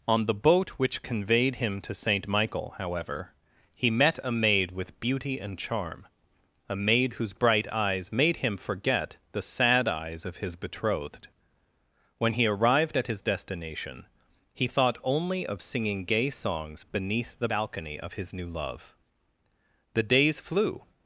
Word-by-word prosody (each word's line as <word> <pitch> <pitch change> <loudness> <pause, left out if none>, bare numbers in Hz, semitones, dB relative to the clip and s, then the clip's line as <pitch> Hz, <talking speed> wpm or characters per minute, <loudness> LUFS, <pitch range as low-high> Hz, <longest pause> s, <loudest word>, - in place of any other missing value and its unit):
On 110 -1 +3
the 115 - +2
boat 165 - +5
which 130 -1 -1
conveyed 115 +3 +2
him 110 -6 -2
to - - -7
Saint 100 -3 +1
Michael, 105 +2 -1
however, 90 -3 -6 0.4
he 120 -2 +3
met 140 +8 +5
a 130 - -2
maid 105 -6 +4
with 90 -2 -9
beauty 135 +3 -2
and 100 -2 -8
charm, - - -5 0.6
a - - -4
maid 115 +5 +3
whose 115 -4 -5
bright 110 0 +4
eyes 100 -4 -1
made 150 +9 +4
him 115 -7 -1
forget - - -1
the - - -4
sad 125 -1 +4
eyes 80 -2 -3
of 90 -1 -8
his 90 -4 -6
betrothed. 75 -3 -4 0.9
When 115 0 +2
he 120 0 +4
arrived 125 +10 +3
at 130 - 0
his 110 -5 -4
destination 85 -7 -5 0.5
he 125 - 0
thought 125 -1 +2
only 175 +8 -1
of 100 -3 -6
singing 105 -5 -2
gay 115 +8 +2
songs 80 - -5
beneath 105 +3 -4
the 120 - 0
balcony 105 -9 -4
of 85 +4 -10
his 95 -4 -6
new 90 -2 -7
love. 85 -3 -8 1.0
The 115 - +2
days 135 +7 +5
flew 200 +6 -1
110 Hz, 155 wpm, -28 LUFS, 95-125 Hz, 1.0 s, boat